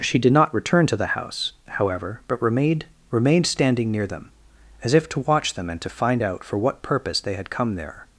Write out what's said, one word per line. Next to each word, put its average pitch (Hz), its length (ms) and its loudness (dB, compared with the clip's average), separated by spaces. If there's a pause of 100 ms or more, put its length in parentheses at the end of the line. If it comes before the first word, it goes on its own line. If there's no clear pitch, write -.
She - 160 0
did 127 160 6
not 151 200 4
return 160 340 2
to 110 100 0
the 101 100 -2
house, - 460 -6 (140)
however, 95 600 -4
but 123 140 -2
remained 139 440 2 (260)
remained 139 340 4
standing 123 460 0
near 107 160 -2
them, 85 240 -10 (500)
as 120 140 2
if 156 140 4
to - 100 -4
watch 151 340 0
them 87 160 -6
and 82 120 -8
to - 80 -8
find 120 340 0
out 95 220 -4
for - 140 -4
what 113 240 -2
purpose 120 380 -2
they 101 140 -6
had 95 160 -10
come 117 260 -2
there. 78 300 -10 (140)